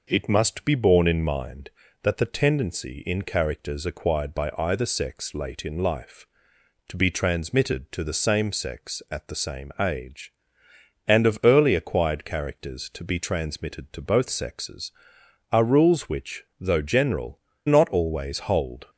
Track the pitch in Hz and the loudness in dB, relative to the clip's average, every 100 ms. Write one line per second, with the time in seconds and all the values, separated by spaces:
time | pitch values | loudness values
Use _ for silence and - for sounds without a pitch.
0 | _ 101 - 104 113 - - 139 107 90 | _ -2 2 2 2 -2 -2 2 6 6
1 | 85 82 78 69 60 65 71 _ _ _ | 6 2 0 -4 -6 -14 -18 _ _ _
2 | 104 - - - 143 147 98 - 65 67 | -4 -2 -4 0 0 2 -2 -4 -10 -10
3 | - 90 95 90 78 71 - 73 82 - | -6 -4 -2 -2 0 -2 -6 -6 -6 -2
4 | 87 76 73 73 76 - 82 104 - - | 0 0 -2 -4 -6 -4 -2 -2 -2 -4
5 | 67 - - 76 67 - 78 78 92 71 | -6 -8 -10 -8 -8 -8 -8 -2 -2 -2
6 | - - - _ _ _ _ _ - 92 | -10 -20 -20 _ _ _ _ _ -14 0
7 | 92 - 92 85 80 131 - 67 67 - | 0 2 0 0 0 0 0 -4 -6 -6
8 | 78 73 - 104 107 - 71 60 - - | -4 -2 2 2 0 -4 -8 -10 -12 -14
9 | - 73 - 73 - 67 69 - 98 69 | -10 -10 -8 -8 -8 -8 -12 -4 -4 -4
10 | 64 67 - _ _ _ _ - _ _ | -8 -18 -20 _ _ _ _ -20 _ _
11 | - 110 113 104 117 139 151 85 - 92 | 4 6 6 6 6 6 6 2 0 0
12 | 80 76 - 80 71 - 71 64 - - | 0 -2 -6 -6 -6 -8 -12 -10 -14 -12
13 | 85 87 - 87 78 - 78 - 67 - | -6 -4 -2 -4 -4 -6 -8 -10 -14 -12
14 | 69 110 131 - 60 - - - - _ | 0 0 0 -6 -8 -10 -14 -12 -16 _
15 | _ _ _ _ _ 113 117 139 170 170 | _ _ _ _ _ 2 6 6 6 4
16 | - 71 - - _ _ 92 82 73 120 | 0 -6 -6 -16 _ _ 0 0 2 2
17 | 143 80 60 - _ _ - 147 165 87 | 2 -2 -6 -12 _ _ 4 4 6 2
18 | 82 78 69 69 - 92 65 62 - | 0 -2 -4 -8 0 0 0 -10 -18